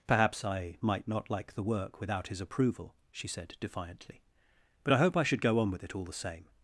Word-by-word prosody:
Perhaps 110 -1 +5
I 95 -4 -4
might 105 -1 0
not 110 -1 -2
like 105 -1 -5
the 105 - -3
work 100 -2 -2
without 100 -2 -3
his 100 -3 -7
approval," 120 +6 0 0.2
she - - -8
said - - -7
defiantly;" - - -9 0.6
but - - +6
I - - +10
hope 180 +3 +6
I 170 - +6
should 140 - +2
go 115 -2 +5
on 110 -3 +3
with 90 - -7
it - - -10
all 95 - -4
the 90 - -11
same. 85 -4 -7
105 Hz, 225 wpm, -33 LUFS, 95-115 Hz, 0.6 s, I